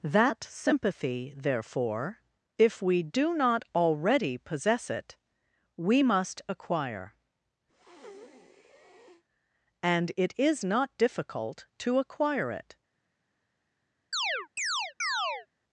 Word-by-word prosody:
That 220 - +4
sympathy, 145 - -1
therefore, 125 - -3 0.4
if 225 -2 +5
we 180 -2 +3
do 275 - 0
not 245 -5 +3
already 165 - +3
possess 180 - -1
it, - - -7 0.6
we 220 +11 +4
must 190 -9 +2
acquire. 135 - -5 2.7
And 175 0 +2
it 185 -1 +1
is 285 -4 +2
not 250 +8 +1
difficult 170 - -2
to 250 +2 +1
acquire 295 +2 0
it. - - -11
185 Hz, 80 wpm, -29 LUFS, 145-245 Hz, 2.7 s, if